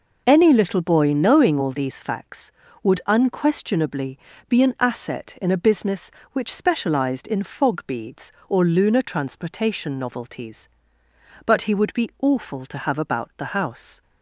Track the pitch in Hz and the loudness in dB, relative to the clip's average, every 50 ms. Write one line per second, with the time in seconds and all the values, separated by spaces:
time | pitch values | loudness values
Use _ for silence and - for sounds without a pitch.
0 | _ _ _ _ _ 247 277 311 349 330 277 220 202 - - 185 170 - 170 156 | _ _ _ _ _ 6 6 8 8 8 6 6 4 2 0 -2 2 4 4 4
1 | 147 147 147 147 151 208 277 320 277 180 151 139 135 135 131 147 139 135 - - | 4 4 2 2 4 6 6 6 6 4 2 2 0 -2 -2 -4 -6 -6 -6 -8
2 | - - 117 117 - _ - - - - _ _ _ _ - _ _ 202 185 - | -8 -8 -8 -8 -8 _ -18 -18 -18 -18 _ _ _ _ -20 _ _ 0 0 0
3 | - - 208 226 262 247 - - - - - - - - 196 165 156 151 - 135 | 0 0 2 2 2 0 -2 0 0 0 0 0 -4 -2 -2 -2 -2 -2 -4 -6
4 | 135 135 131 _ _ - - - _ _ 247 240 262 262 - - 247 247 226 - | -6 -6 -8 _ _ -20 -20 -20 _ _ 2 4 4 2 2 0 0 0 0 -4
5 | - - 135 - - - - - 202 180 190 180 - 220 214 - - 196 196 - | -6 -6 -6 -6 -8 -14 -12 -4 -2 -2 -2 2 2 2 2 2 -2 -6 -6 -6
6 | - - _ - - _ _ 269 240 - - - _ 359 330 - - 180 151 139 | -8 -18 _ -20 -20 _ _ -6 -6 -6 -8 -2 _ -2 -2 0 -2 -2 0 0
7 | 131 131 127 127 - - 220 196 196 - - - - 247 185 165 - - 131 117 | 0 -2 -4 -6 -6 -6 -4 -4 -4 -8 -4 0 0 0 0 -2 -8 -8 -8 -8
8 | 110 117 139 - - - _ _ _ _ 202 185 180 170 165 180 196 214 220 262 | -8 -12 -14 -16 -18 -18 _ _ _ _ 0 2 2 4 4 2 2 2 2 0
9 | 254 - - 165 139 131 - _ 175 160 - - 220 226 202 - - 156 139 135 | -2 -2 -6 -6 -6 -6 -8 _ -10 -10 -6 -4 -4 -4 -4 -4 -8 -8 -6 -6
10 | 131 123 - 127 120 - - - 120 110 104 - - _ _ _ _ _ _ _ | -6 -8 -8 -10 -12 -12 -12 -14 -14 -14 -14 -18 -20 _ _ _ _ _ _ _
11 | _ _ _ _ _ _ - - - - 226 226 - - 208 196 214 196 - - | _ _ _ _ _ _ -20 -10 0 0 0 0 2 -2 0 0 0 -2 0 -4
12 | 233 - _ _ - 277 285 233 - - - 131 131 - - 143 - 160 139 147 | -4 -4 _ _ 0 0 0 0 -2 -10 -12 -12 -12 -12 -12 -6 -4 -4 -2 -2
13 | 156 - 139 117 120 _ _ - 143 127 - 202 185 123 117 - - - - - | -2 -4 -4 -4 -4 _ _ -12 -10 -6 -4 -4 -4 -4 -8 -10 -14 -14 -14 -16
14 | _ _ _ _ | _ _ _ _